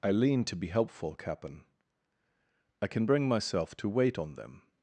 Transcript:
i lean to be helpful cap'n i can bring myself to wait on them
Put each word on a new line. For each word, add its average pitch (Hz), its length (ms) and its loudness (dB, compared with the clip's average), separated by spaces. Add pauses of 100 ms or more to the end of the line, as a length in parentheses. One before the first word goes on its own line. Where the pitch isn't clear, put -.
i 101 80 2
lean 123 340 4
to - 100 -6
be 90 120 -4
helpful 95 460 0
cap'n 78 520 -10 (1160)
i 101 60 0
can 113 180 0
bring 139 240 4
myself 104 500 0
to 107 120 -4
wait 127 280 2
on 78 180 -6
them 62 360 -16 (120)